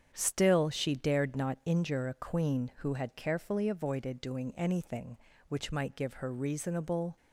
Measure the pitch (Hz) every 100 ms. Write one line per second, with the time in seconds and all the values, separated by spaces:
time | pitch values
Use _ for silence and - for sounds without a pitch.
0 | _ - - - 190 175 156 - - 135
1 | 151 143 143 135 135 135 - 170 170 135
2 | 127 131 - 170 156 131 127 - 143 135
3 | 123 - 156 165 - 208 214 185 151 135
4 | 131 127 127 127 127 - 175 180 - 117
5 | 123 120 - - - 143 - 151 139 -
6 | 135 - 131 123 139 147 180 170 160 170
7 | 170 - _